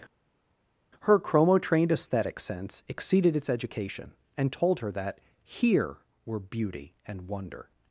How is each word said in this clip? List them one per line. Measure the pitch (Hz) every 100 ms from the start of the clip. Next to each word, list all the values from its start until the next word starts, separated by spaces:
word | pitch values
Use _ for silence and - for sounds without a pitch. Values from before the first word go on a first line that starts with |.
| - _ _ _ _ _ _ _ _ _
Her | - 202
chromo | - 151 165 185
trained | - 160 165
aesthetic | 160 - 117 98 -
sense | - 92 95 - -
exceeded | - - 190 175
its | 151 143
education | 120 110 - 98 - - _ _ -
and | 135
told | - 175 180
her | 107
that | 98 98 - _ _
here | _ - 240 185 78 69 _ _
were | - 110
beauty | 98 117 104 85 71 _
and | - 98
wonder. | 90 98 92 - - _ _